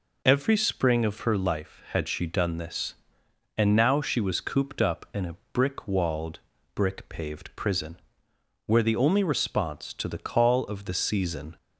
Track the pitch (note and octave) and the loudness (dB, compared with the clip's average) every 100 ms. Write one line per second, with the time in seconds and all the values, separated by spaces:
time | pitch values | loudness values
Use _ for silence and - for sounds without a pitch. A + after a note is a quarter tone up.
0 | _ _ C3+ C#3+ D3 A3 - - C3 A#2+ | _ _ 2 4 4 2 0 2 2 4
1 | A2 G2+ - G#2 F#2 D#2 D#2 - - F#2 | 2 0 -2 0 0 -2 -6 -20 -4 -2
2 | D#2+ - E2+ F#2 F2 E2 D#2+ - - - | -2 -4 -2 0 0 -2 -6 -8 -10 -12
3 | _ _ _ _ _ - G#2 G#2+ A#2 C#3+ | _ _ _ _ _ 0 4 4 4 2
4 | C#3+ B2 G2 - - C#3 C#3 - G2 E2 | 0 0 0 -2 -2 -2 -2 0 0 0
5 | - G#2 F2 E2 _ - C3+ C#3 - F#2+ | -6 -4 -4 -6 _ -2 -2 -2 -2 0
6 | E2+ D#2 D#2+ D#2+ _ _ _ - F#2+ - | 2 -2 -4 -10 _ _ _ 0 0 -2
7 | - - D#2 D2+ - - G#2 F#2 D#2 E2+ | -12 -8 -6 -8 -12 -4 -2 -2 -6 -14
8 | _ _ _ _ _ _ - A2+ A2+ G#2+ | _ _ _ _ _ _ 2 2 4 2
9 | C#3 G3 F#3 C#3 - - E2 D2+ - - | 2 2 0 -2 -2 -2 -2 -6 -12 -8
10 | F2+ E2+ - - A#2+ B2+ - G2+ G2+ F2+ | -6 -6 -2 2 4 2 -2 -6 -6 -6
11 | - G#2 F2 D#2+ D#2 - _ | -2 0 0 -4 -8 -14 _